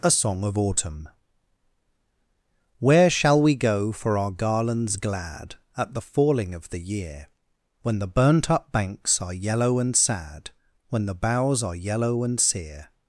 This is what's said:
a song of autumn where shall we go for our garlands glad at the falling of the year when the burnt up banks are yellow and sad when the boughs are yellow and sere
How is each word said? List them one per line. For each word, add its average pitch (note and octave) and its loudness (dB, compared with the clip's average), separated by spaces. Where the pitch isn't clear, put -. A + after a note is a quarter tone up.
a F3 4
song G2 0
of G2+ -2
autumn F2 -2
where D#3 6
shall D3 4
we D3+ 6
go A2 0
for G#2+ -2
our G2+ -2
garlands A2 -2
glad F#2+ -8
at B2 -4
the A#2 -6
falling C3 0
of E2 -12
the F2+ -8
year E2+ -8
when A2 -2
the G2 -4
burnt C#3+ 4
up - -2
banks G2+ -2
are F#2 -8
yellow A#2 0
and B2 0
sad D#2 -4
when A2 -2
the F#2+ -6
boughs B2 0
are F2 -4
yellow A#2 -2
and B2 -2
sere D2+ -4